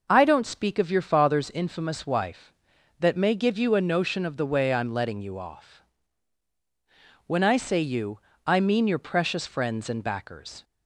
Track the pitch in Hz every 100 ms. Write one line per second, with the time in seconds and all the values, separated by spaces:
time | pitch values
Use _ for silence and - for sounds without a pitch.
0 | - 214 285 294 - - 208 190 170 185
1 | - 156 147 147 139 151 175 - 160 156
2 | - 123 92 - - _ _ _ _ _
3 | 170 175 202 214 240 202 240 208 180 170
4 | 185 196 175 139 143 143 131 123 120 117
5 | 120 104 98 95 87 73 - - _ _
6 | _ _ _ _ _ _ _ _ _ _
7 | - _ - 170 196 247 - 180 151 123
8 | 104 107 _ _ - 185 196 214 220 160
9 | - 180 170 175 - - 120 113 107 117
10 | 110 101 - 85 - - _ _